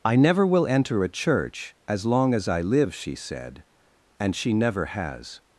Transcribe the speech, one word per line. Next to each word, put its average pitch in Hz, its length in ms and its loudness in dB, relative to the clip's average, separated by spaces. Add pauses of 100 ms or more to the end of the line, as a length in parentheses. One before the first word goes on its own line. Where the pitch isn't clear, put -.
"I 113 120 2
never 175 320 6
will 180 180 4
enter 123 380 0
a 92 60 0
church - 640 -2 (120)
as 104 200 -2
long 127 260 2
as 104 140 -2
I 85 140 0
live!" 110 340 0
she - 180 -8
said, 64 500 -12 (540)
and 98 160 -2
she - 200 -2
never 107 320 0
has. 69 560 -10 (160)